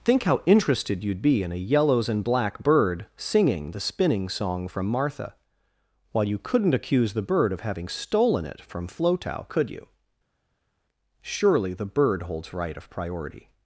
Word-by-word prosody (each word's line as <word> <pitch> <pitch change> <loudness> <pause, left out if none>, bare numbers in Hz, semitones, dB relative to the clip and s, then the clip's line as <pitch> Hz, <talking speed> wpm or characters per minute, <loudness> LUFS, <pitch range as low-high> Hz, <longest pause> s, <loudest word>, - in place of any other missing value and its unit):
Think 245 +1 +4
how - - +2
interested 140 - +4
you'd 100 -2 -3
be 140 -8 +3
in 85 - -6
a - - -5
yellows 125 +4 +2
and 105 -2 -1
black 120 -3 -1
bird 105 - +3
singing 135 - +1
the 100 - -9
Spinning 100 - 0
Song 90 -2 -3
from 95 +1 -5
Martha, 135 +3 -3 0.8
while 110 - +1
you 105 0 -2
couldn't 210 - +1
accuse 125 -4 +1
the 110 - -1
bird 110 - +1
of 90 - -6
having 95 -5 -6
stolen 220 - +1
it - - -12
from 85 0 -9
Flotow, 175 - -2
could - - -1
you? - - -14 1.3
Surely 105 - +2
the 100 +3 -6
bird 100 -4 +1
holds 80 -1 -8
right 85 -4 -5
of - - -16
priority!" 85 -4 -8
105 Hz, 165 wpm, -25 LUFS, 90-145 Hz, 1.3 s, Think